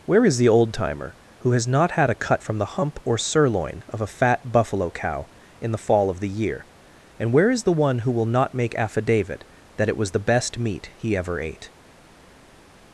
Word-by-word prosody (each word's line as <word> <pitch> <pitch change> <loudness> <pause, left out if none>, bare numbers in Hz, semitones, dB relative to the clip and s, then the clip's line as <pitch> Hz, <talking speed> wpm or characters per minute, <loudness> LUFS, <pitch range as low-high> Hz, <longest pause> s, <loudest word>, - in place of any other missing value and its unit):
Where 220 +7 +5
is 180 - +4
the 120 0 +5
'old 115 -1 +5
timer' - - -6 0.2
who 125 - +1
has 125 -1 +2
not 150 +8 +3
had 140 - +3
a 115 - 0
cut - - -1
from 110 -1 -5
the 100 - 0
hump 150 +2 -3
or 115 -2 0
sirloin 110 - +1
of 120 - -9
a 110 - -2
fat 125 +4 0
buffalo 100 -7 +1
cow - - -6 0.3
in 115 - -4
the 110 - -3
fall 105 -3 +3
of 90 0 -6
the 100 - -3
year, 105 +3 -5 0.5
and 115 +2 -2
where 175 - +6
is 240 -4 0
the 185 - +4
one 145 -6 +2
who 130 +3 -1
will 115 -2 0
not 125 +4 +1
make 120 -2 -2
affidavit 110 -1 -1 0.3
that - - 0
it - - 0
was 105 -4 -3
the - - +1
best 120 +4 0
meat 115 -5 -5
he 110 -3 -3
ever 90 -1 -4
ate? 80 - -10
115 Hz, 215 wpm, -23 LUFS, 105-130 Hz, 0.5 s, where